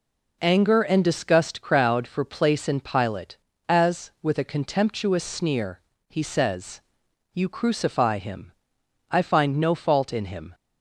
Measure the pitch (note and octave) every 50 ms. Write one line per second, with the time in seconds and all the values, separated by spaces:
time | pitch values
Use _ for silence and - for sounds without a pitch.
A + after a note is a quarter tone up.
0 | _ _ _ _ _ _ _ _ - E3+ F3+ G3 G#3 G3+ A3 A3+ G#3 - F#3+ F#3+
1 | F3 E3+ D#3+ - - - E3 E3 D#3+ - - - - - D#3+ C#3 B2 A#2 A#2 B2
2 | B2 - - - C#3 _ - - E3+ D3+ D3+ C#3+ - - C#3+ C#3 - - - C3+
3 | B2 A2+ G#2+ F#2+ E2+ - - _ _ _ _ _ _ - F3 E3+ E3+ F3 F3 -
4 | - - _ _ - D#3 D3 - C#3 - - D3 C3+ - - F#3+ G#3+ G#3+ - -
5 | - G3+ F#3 F3 - - - - F3 D#3+ C#3+ A#2+ G#2+ F#2 F2+ _ _ _ _ _
6 | _ _ - D#3+ D3 - - D#3+ C3+ G#2+ F#2 F#2 - - - - _ _ _ _
7 | _ _ _ _ _ _ _ F3 F#3 F3+ - - - A#3 A3 - - D3+ - -
8 | B2 A2+ G#2+ G2+ F#2 A2 F#2+ F2 - - _ _ _ _ _ _ _ _ _ _
9 | _ _ - F3 F3+ - - D#3+ D3 C#3+ C3+ D3 D#3+ E3 E3+ - - E3+ D3+ C#3
10 | C3 - A#2+ A2+ G2+ F2+ F#2 E2+ D#2+ F2 F2+ _ _ _ _ _